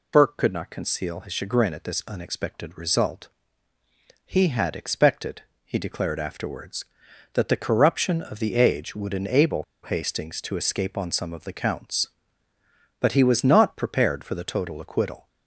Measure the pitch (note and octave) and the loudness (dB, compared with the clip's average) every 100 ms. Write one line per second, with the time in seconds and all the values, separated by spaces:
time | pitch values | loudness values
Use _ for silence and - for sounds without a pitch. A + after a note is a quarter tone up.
0 | _ D3 C#3+ - A#2 F#2 E2 - - - | _ 6 6 4 0 0 -8 -8 -6 -4
1 | F2 F2 F#2+ - G2 B2 G#2 D#2 - E2 | -6 -6 -8 -8 -2 2 2 -2 -8 -8
2 | - G2 F2 - E2+ - E2 E2 E2 - | -8 -10 -8 -6 -8 -8 -12 -8 -2 0
3 | G2 D#2+ - _ _ _ _ _ _ _ | 0 -4 -20 _ _ _ _ _ _ _
4 | _ _ _ F#3 F3+ B2 E2+ - - - | _ _ _ 2 2 2 -2 -4 -10 4
5 | D3 - - - _ _ _ A2 F#2 - | 4 4 -10 -10 _ _ _ -4 -4 -2
6 | F2+ D#2 D2+ - E2 C2+ - - - _ | -2 -2 -6 -6 -8 -8 -10 -14 -14 _
7 | _ - _ - A2+ B2+ - A2 D3+ - | _ -20 _ -2 0 0 2 4 4 2
8 | - E3 - G#2+ A2 A#2 A#2+ D2+ D#2 G#2+ | -2 -2 -4 -6 -2 4 4 2 -6 -8
9 | G2+ F#2+ F#2+ B2+ D#3 D#2+ - _ - F2 | -4 -4 2 2 2 0 -6 _ -4 -4
10 | E2 - D#2+ - - F2+ - - F#2+ G#2 | -4 -8 -8 -10 -6 -4 -4 -4 -4 -4
11 | F2 - F2 E2 - - A2+ F2 - - | -4 -4 -6 -8 -10 -4 -4 -4 -6 -6
12 | - _ _ _ _ _ _ _ _ _ | -6 _ _ _ _ _ _ _ _ _
13 | A2+ C3+ B2 A#2 C3 F3+ G#3 - A#2 - | 0 4 4 4 6 6 4 0 -4 2
14 | G#2+ C#2+ - F2 E2+ G#2 F2+ D2+ - - | 0 0 -6 -6 -4 -4 -4 -8 -4 -2
15 | G2 - _ _ | -2 -6 _ _